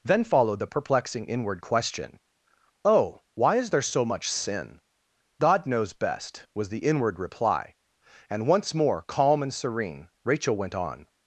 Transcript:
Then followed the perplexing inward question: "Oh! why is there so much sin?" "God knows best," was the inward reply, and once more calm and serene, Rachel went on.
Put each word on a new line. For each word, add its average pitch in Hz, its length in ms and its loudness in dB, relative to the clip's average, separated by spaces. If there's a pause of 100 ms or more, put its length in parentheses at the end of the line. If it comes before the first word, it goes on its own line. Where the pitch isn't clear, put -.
Then 196 200 4
followed 110 380 2
the 107 140 -6
perplexing 123 520 0
inward 104 340 -4
question: - 600 -4 (640)
"Oh! 160 340 4 (160)
why 151 220 4
is 240 140 -2
there 147 120 2
so 123 240 0
much 101 240 -4
sin?" 85 500 -6 (600)
"God 175 260 2
knows 113 260 0
best," - 640 -6
was 104 140 -4
the 101 180 -6
inward 120 320 0
reply, 92 560 -2 (560)
and 107 160 -2
once 180 300 2
more 123 260 2
calm 147 400 2
and 135 100 -6
serene, 104 580 -6 (140)
Rachel 127 320 0
went 98 200 -6
on. 71 320 -6 (180)